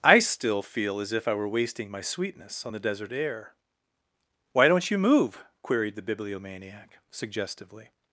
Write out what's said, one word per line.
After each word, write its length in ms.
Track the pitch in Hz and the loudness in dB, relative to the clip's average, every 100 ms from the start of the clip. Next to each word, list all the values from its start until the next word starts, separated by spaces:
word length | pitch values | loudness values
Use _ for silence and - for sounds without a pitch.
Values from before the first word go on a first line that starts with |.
I 160 | 147 220 | 8 6
still 420 | - - 117 101 | 6 -2 -2 -2
feel 380 | - 120 104 101 | -4 -4 -4 -4
as 140 | 101 | -4
if 140 | 113 117 | -2 -2
I 60 | |
were 140 | 104 104 | -2 -2
wasting 440 | 113 117 - 104 | -2 -4 -6 -10
my 100 | 98 | -8
sweetness 640 | 95 - 190 - 104 - | -8 -6 -8 -8 -16 -12
on 80 | 123 | -10
the 80 | 107 | -4
desert 320 | 107 101 104 | -4 -4 -6
air." 440 | 127 151 113 - _ _ _ _ _ _ _ _ _ _ | -4 -4 -6 -14 _ _ _ _ _ _ _ _ _ _
"Why 160 | 127 143 | 6 6
don't 200 | 180 - | 6 2
you 80 | 202 | 0
move?" 480 | 196 294 127 - - _ | 4 4 4 -4 -20 _
queried 360 | - 120 107 101 | -2 -2 0 -4
the 60 | |
Bibliomaniac, 960 | 95 107 104 95 98 95 95 101 98 _ _ | -6 -6 -6 -8 -10 -14 -16 -20 -20 _ _
suggestively. 800 | - 113 104 98 - 95 107 113 _ _ | -12 -8 -6 -6 -10 -16 -20 -20 _ _